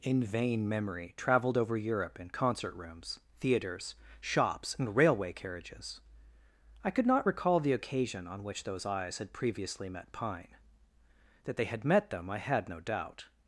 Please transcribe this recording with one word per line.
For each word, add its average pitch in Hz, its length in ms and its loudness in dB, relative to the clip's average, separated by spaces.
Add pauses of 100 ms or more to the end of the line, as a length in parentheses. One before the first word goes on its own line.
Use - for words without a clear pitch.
In 131 200 4
vain 113 440 0
memory 98 480 -2
traveled 127 420 4
over 113 200 2
Europe 107 420 -2
in 90 100 -12
concert 120 460 0
rooms, 85 440 -12 (200)
theaters, 101 560 0 (240)
shops, - 600 0
and 110 160 -2
railway 110 380 6
carriages. - 680 -12 (840)
I 196 60 0
could 226 160 2
not 254 220 6
recall 180 340 4
the 143 140 4
occasion 123 540 -2
on 98 160 -8
which 101 200 -6
those 95 220 -6
eyes 95 340 -4
had 101 140 -8
previously 98 560 -4
met 90 240 -12
pine. 90 420 -6 (920)
That 131 120 -4
they 117 80 2
had 113 180 -6
met 190 280 4
them 90 200 -6
I 104 60 -4
had 110 320 0
no 85 100 -10
doubt. 90 460 -6 (220)